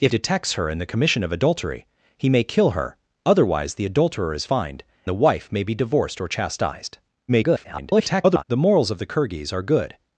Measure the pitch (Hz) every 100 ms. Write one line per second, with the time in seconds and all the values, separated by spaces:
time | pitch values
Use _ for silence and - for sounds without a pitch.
0 | 135 113 - 185 - - 80 80 90 110
1 | 160 123 87 87 139 170 82 62 _ _
2 | _ _ 135 127 117 - 185 87 64 -
3 | _ _ - 190 110 78 73 - 98 95
4 | 165 - 85 76 - 131 80 69 - _
5 | - 95 147 87 - 101 98 110 120 143
6 | 117 - 92 - 90 - 85 71 - -
7 | _ _ - 120 131 156 - - 69 214
8 | - 185 190 175 - 120 180 196 101 92
9 | 101 - 131 82 73 92 95 147 76 -
10 | _